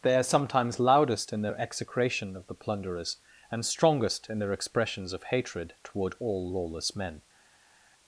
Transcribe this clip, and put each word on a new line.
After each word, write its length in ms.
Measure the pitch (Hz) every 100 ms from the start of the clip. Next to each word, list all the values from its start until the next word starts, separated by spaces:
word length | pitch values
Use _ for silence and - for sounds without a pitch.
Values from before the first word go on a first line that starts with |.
They 120 | 131
are 80 | 127
sometimes 560 | 127 151 139 131 120 113
loudest 520 | 123 143 151 107 -
in 120 | 107
their 160 | 104 -
execration 720 | 117 - - - 123 - 98
of 120 | 95 -
the 80 |
plunderers, 640 | - - 101 95 87 82 - _ - -
and 120 | 117
strongest 680 | 110 - 165 143 107 - -
in 80 | 110
their 140 | 101
expressions 600 | 98 - 120 110 - 92
of 120 | 90
hatred 500 | - 127 123 - 85 -
toward 320 | - 101 95 -
all 320 | 120 95 90
lawless 420 | 92 85 80 -
men. 280 | 104 92 78 _ _ _ _ _ _ _ _